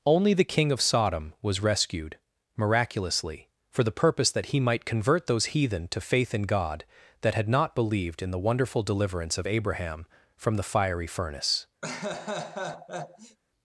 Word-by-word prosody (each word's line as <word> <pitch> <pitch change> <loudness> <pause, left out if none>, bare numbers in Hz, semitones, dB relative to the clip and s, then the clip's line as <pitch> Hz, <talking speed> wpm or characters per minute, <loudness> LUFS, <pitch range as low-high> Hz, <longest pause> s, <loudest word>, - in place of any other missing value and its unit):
Only 180 +8 +6
the 190 -1 +5
king 155 -4 +2
of 130 - 0
Sodom 85 -10 +2
was 100 -2 -1
rescued, 95 -6 0 0.4
miraculously, 105 -5 0 0.2
for 130 - +1
the 110 - 0
purpose 140 -5 +4
that - - -3
he 145 - +1
might 120 -3 +1
convert 135 - +1
those 115 -4 +1
heathen 110 - 0
to - - -4
faith 125 -4 +1
in 110 -3 -1
God 90 -7 -2 0.4
that - - +2
had 110 -1 0
not 135 +7 +2
believed 100 -8 -1
in 95 - -5
the 90 - -4
wonderful 120 +3 +1
deliverance 100 -5 -1
of 95 - -4
Abraham 90 -6 -3 0.3
from 120 -2 -1
the 100 - -1
fiery 95 -5 0
furnace. 80 -5 -1
105 Hz, 155 wpm, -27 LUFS, 90-120 Hz, 0.4 s, Only